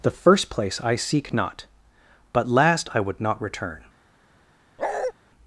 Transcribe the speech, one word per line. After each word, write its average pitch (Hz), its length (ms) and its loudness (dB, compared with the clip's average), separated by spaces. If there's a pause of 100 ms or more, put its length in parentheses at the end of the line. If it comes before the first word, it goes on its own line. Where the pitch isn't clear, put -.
The 127 80 2
first - 380 4
place 101 320 -6
I 117 140 0
seek - 360 -4
not, 101 360 -4 (680)
but 120 160 0
last 151 460 2
I 120 40 4
would 98 220 -4
not 107 180 -2
return." 92 440 -8 (1600)